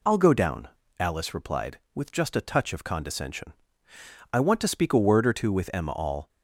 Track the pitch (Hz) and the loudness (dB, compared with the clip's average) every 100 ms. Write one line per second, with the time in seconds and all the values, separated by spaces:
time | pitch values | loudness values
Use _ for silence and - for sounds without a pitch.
0 | 208 214 180 120 85 62 - _ _ - | 2 6 6 6 2 -2 -12 _ _ -4
1 | 90 80 - 82 - 69 60 - _ - | -2 -2 -6 -8 -6 -6 -6 -12 _ -10
2 | 143 - 160 - - 147 - 87 - 82 | -6 -4 -2 -2 0 -2 -2 -8 -6 -6
3 | 71 - 67 - - _ _ _ _ - | -6 -8 -8 -10 -14 _ _ _ _ -20
4 | - - - 123 151 226 - - 165 127 | -20 -20 -4 0 2 2 -2 -2 2 4
5 | 101 107 120 110 113 95 87 92 78 - | 6 4 4 0 -2 -2 -2 -6 -6 -4
6 | 78 71 - _ | -6 -6 -10 _